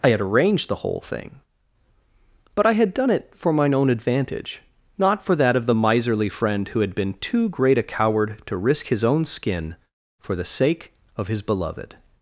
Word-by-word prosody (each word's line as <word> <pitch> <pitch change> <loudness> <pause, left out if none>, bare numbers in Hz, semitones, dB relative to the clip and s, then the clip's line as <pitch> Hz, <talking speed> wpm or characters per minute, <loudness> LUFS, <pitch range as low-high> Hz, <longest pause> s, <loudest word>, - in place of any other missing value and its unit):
I 130 - +7
had 110 -4 +3
arranged 170 - +3
the - - -2
whole - - -5
thing! - - -11 1.2
But 205 - +3
I 225 - +6
had 220 -3 +2
done 260 +3 +1
it 210 - -1
for 170 - 0
mine 145 -2 +3
own 135 0 +3
advantage, 125 +2 -2 0.4
not 195 +1 +2
for 185 -2 +2
that 130 -4 +4
of 120 -2 0
the 120 - +3
miserly 110 -1 +2
friend 105 -1 -2
who 115 - -3
had 100 -3 -1
been 95 -2 -2
too 225 - -1
great 135 -5 +3
a - - +3
coward 110 0 -1
to 100 - -5
risk 125 +11 0
his 115 -3 -1
own 150 +7 +3
skin 85 - -3 0.4
for 95 - -5
the 90 - -5
sake 150 - 0 0.2
of 105 -3 -5
his 110 -2 -3
beloved. 95 -7 -5
120 Hz, 195 wpm, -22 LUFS, 105-155 Hz, 1.2 s, I